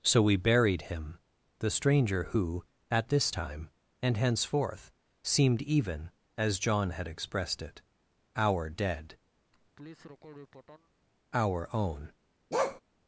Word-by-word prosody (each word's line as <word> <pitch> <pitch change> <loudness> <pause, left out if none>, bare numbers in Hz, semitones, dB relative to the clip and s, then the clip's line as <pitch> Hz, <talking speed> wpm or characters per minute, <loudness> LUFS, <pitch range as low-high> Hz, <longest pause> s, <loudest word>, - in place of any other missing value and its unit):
So 115 -3 +7
we 105 -1 +6
buried 105 -4 +4
him 80 +1 -9 0.4
the 110 - 0
stranger 120 -8 +3
who, 90 -5 -1 0.3
at 115 -1 +1
this 145 0 +3
time, 80 -2 -6 0.3
and 125 -3 +1
henceforth, 130 +4 0 0.3
seemed 130 -4 +4
even, 95 - -1 0.2
as 110 -4 +1
John 105 -4 +1
had 85 -1 -7
expressed 80 - -4
it, - - -13 0.5
"our 95 -7 +1
dead," 80 -2 -5 2.1
our 95 -8 0
own. 80 -10 -3
100 Hz, 105 wpm, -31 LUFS, 85-115 Hz, 2.1 s, So